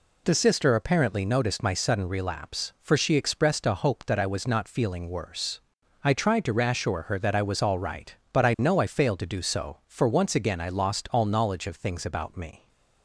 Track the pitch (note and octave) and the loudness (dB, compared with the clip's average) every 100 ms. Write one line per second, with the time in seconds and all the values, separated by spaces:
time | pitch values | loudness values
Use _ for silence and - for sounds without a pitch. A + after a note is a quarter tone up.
0 | _ _ - - A#3 - D3 A2+ - F3 | _ _ 0 4 4 4 2 2 2 2
1 | A#2+ G2+ G2 B2+ G#2+ - G#2+ F2+ - G#2+ | 2 0 0 0 0 0 -2 0 0 0
2 | F2+ F#2+ F#2 D#2 - - - _ - D3 | 0 -2 -4 -6 -10 -8 -10 _ 0 2
3 | - D3 - - D3+ - B2+ G2 D3 A2+ | 4 0 0 0 0 2 -2 0 0 -2
4 | - G#2 G2 G2 C3 A2 - - A2 F2 | -2 0 0 -2 0 -2 -2 -2 -2 -2
5 | E2+ F2 D#2 - - - _ _ _ _ | -6 -8 -8 -8 -6 -8 _ _ _ _
6 | C#3+ C3+ G#3 A3+ D3+ G#2+ A#2+ B2 B2 F2 | 0 2 2 2 0 0 0 0 -2 -2
7 | - G2 G2+ G#2 G2+ G2 G#2+ F#2 F#2 D2+ | -2 -2 0 0 0 0 0 0 -4 -8
8 | - - _ C3+ A#2+ A#2 C3 F#3 G2+ - | -16 -20 _ 2 4 4 2 2 2 2
9 | C3+ F#2+ F2 F#2+ - F#2 D2 - _ - | 0 0 -4 -4 -4 -4 -6 -12 _ 0
10 | B2+ C#3 F#3+ C#3+ G#2+ F2 F2 F#2+ F#2+ G2 | 2 2 2 0 -2 -2 -4 0 -2 -2
11 | - A#2+ G#2 G#2+ A2+ F#2 - E2+ G2+ F2 | -2 0 2 2 0 -2 -8 -6 -6 -4
12 | F#2 E2+ D#2 - E2 - _ _ _ _ | -6 -6 -6 -8 -12 -14 _ _ _ _